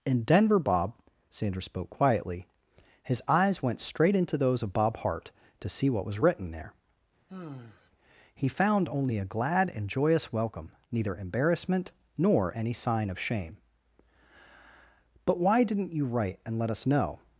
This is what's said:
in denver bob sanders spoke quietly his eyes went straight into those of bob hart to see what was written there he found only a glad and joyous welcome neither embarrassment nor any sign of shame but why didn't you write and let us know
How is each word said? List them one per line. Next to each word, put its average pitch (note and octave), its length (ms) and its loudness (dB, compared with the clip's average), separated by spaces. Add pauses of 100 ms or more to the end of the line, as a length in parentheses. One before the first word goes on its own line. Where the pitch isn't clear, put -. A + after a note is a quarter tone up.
in B2+ 200 0
denver G#3 340 4
bob G2 380 2 (340)
sanders F#2+ 360 -4
spoke - 260 -8
quietly F#2+ 560 0 (560)
his - 240 -2
eyes F3+ 340 2
went A#2+ 180 -2
straight F#3 360 2
into F3+ 200 0
those B2+ 280 2
of G2+ 100 -6
bob A2 240 2
hart E2+ 320 -4 (300)
to - 100 -6
see - 200 2
what A2+ 160 -2
was G2+ 140 -6
written G#2+ 340 2
there D#2+ 220 -12 (1600)
he C3+ 140 -2
found G3 400 2
only B2+ 300 -2
a G2 60 -2
glad D3+ 460 0
and G#2 200 -6
joyous D3+ 420 0
welcome A2 380 -4 (220)
neither G#2+ 240 -2
embarrassment D#3 720 -2 (260)
nor D3+ 380 2
any A2+ 200 -4
sign A2 340 0
of F2+ 100 -6
shame G2+ 380 -6 (1700)
but F3+ 160 2
why G#3+ 240 4
didn't G3 300 -2
you D3+ 100 0
write A2+ 400 -2
and A2+ 140 -4
let A2+ 120 0
us - 160 -4
know C3 340 2 (200)